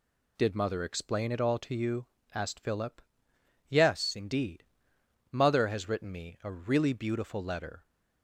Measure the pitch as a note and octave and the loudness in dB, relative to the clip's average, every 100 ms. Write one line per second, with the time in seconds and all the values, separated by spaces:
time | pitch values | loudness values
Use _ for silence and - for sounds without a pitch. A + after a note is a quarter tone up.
0 | _ _ _ - A2+ G2 G2+ F2+ E2+ - | _ _ _ 0 0 2 -2 -2 -4 -6
1 | - G#2+ A#2 A#2+ A#2 A#2+ - A#2+ A#2 A#2+ | -4 -2 -2 0 0 0 -4 -4 -2 -2
2 | B2 _ _ A2 G2+ - - G#2 A#2 - | -8 _ _ -6 -6 -6 -4 -4 -6 -10
3 | _ _ _ _ _ _ _ C#3 D#3+ F#2 | _ _ _ _ _ _ _ 6 6 4
4 | - G#2+ G2+ C3+ A2+ D#2+ _ _ _ _ | -4 -4 -2 -2 -2 -6 _ _ _ _
5 | _ _ _ B2 C#3 C#3+ G#2+ G#2+ F2 - | _ _ _ 2 4 6 2 0 -2 -4
6 | G2+ F2+ E2+ F2 G#2 F2+ F#2 C#3 D3+ A#2+ | -4 -10 -12 -12 -10 -8 2 2 4 0
7 | A2 A2 G2+ G#2+ F2+ F2 D#2 - _ _ | -2 -2 -4 -6 -4 -6 -6 -14 _ _
8 | _ _ | _ _